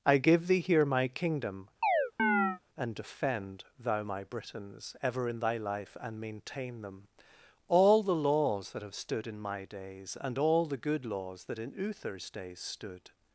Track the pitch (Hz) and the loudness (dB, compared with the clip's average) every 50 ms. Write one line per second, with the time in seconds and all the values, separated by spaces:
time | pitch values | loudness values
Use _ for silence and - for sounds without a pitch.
0 | _ - 143 139 135 160 165 170 170 180 185 185 - - 175 156 151 143 135 127 | _ 6 4 6 8 6 6 6 6 2 2 2 4 4 6 6 6 4 4 2
1 | 131 131 131 - 185 165 160 143 117 104 95 95 95 - _ _ 906 831 784 740 | 2 0 -2 -2 -2 0 0 0 -2 -4 -6 -8 -12 -16 _ _ 0 2 2 2
2 | 554 480 _ - - - - - - - - - _ _ _ - 131 117 107 - | 0 -2 _ 0 2 4 4 4 2 0 -2 -6 _ _ _ -6 -6 -4 -4 -8
3 | 101 - - - - 139 123 107 98 98 98 95 - - _ - 113 120 110 107 | -10 -12 -6 -2 -2 -2 0 -2 -4 -8 -10 -14 -16 -20 _ -6 -2 0 0 0
4 | 104 104 98 98 98 - - 113 - - - 113 101 101 104 110 - - - - | -2 -4 -6 -6 -6 -6 -8 -8 -8 -8 -12 -12 -12 -12 -14 -14 -14 -14 -10 -2
5 | - 131 117 127 123 120 117 113 117 113 120 117 107 104 101 104 101 - - - | -2 -2 0 0 -2 -2 -2 0 0 0 0 0 -2 -2 -2 -4 -6 -10 -12 -10
6 | - 117 110 110 110 110 107 107 _ - - 139 131 123 120 117 107 101 98 98 | -8 -8 -8 -6 -8 -8 -10 -10 _ -10 -10 -8 -8 -8 -10 -10 -10 -12 -12 -14
7 | 101 _ _ - - - - - - - _ _ _ _ 170 175 190 202 214 220 | -20 _ _ -20 -20 -20 -20 -20 -20 -20 _ _ _ _ 6 8 8 8 8 8
8 | 202 196 180 160 147 143 147 151 151 131 104 101 95 - - 110 104 101 - - | 6 2 2 4 4 4 4 4 4 2 0 -2 -4 -8 -8 -8 -8 -8 -10 -12
9 | - - 135 113 107 117 107 107 104 101 101 98 98 - 107 98 95 95 95 95 | -6 -4 -4 -2 -2 -4 -8 -6 -6 -6 -6 -6 -8 -10 -10 -10 -10 -10 -12 -12
10 | 95 92 - - - 131 120 131 147 160 160 165 170 147 143 120 - 151 151 147 | -12 -12 -10 -6 -6 -4 0 2 2 4 4 2 2 0 -4 -4 0 -2 -2 -2
11 | 127 113 104 98 95 92 92 90 - - 120 107 113 139 - - 190 214 208 - | -2 -2 -4 -2 -4 -6 -8 -10 -8 -8 -6 -6 -6 -8 -6 -4 -4 -4 -4 -6
12 | - 117 98 92 - - - 107 95 90 90 - - - - - - 101 90 90 | -6 -8 -8 -6 -12 -10 -10 -10 -10 -10 -10 -10 -10 -12 -10 -10 -10 -12 -12 -14
13 | _ - _ _ _ _ | _ -20 _ _ _ _